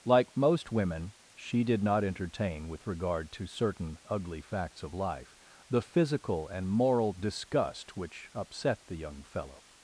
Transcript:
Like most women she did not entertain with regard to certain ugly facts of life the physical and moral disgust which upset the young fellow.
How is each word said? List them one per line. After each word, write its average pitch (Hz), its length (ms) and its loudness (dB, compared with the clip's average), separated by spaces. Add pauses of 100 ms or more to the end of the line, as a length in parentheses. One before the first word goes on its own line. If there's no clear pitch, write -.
Like 123 320 6
most 151 360 4
women 92 420 0 (220)
she - 280 0
did 113 200 2
not 104 200 4
entertain 87 680 -2
with 80 180 -8
regard 85 460 -2
to 98 120 -8
certain 87 520 -2 (120)
ugly 87 320 -4
facts 90 420 -6
of 78 120 -10
life 87 420 -6 (340)
the 127 120 2
physical 135 680 0
and 92 220 -4
moral 117 440 4
disgust 98 800 -4
which - 380 -10
upset - 540 -4
the 90 80 -6
young 73 280 -10
fellow. 69 400 -10 (200)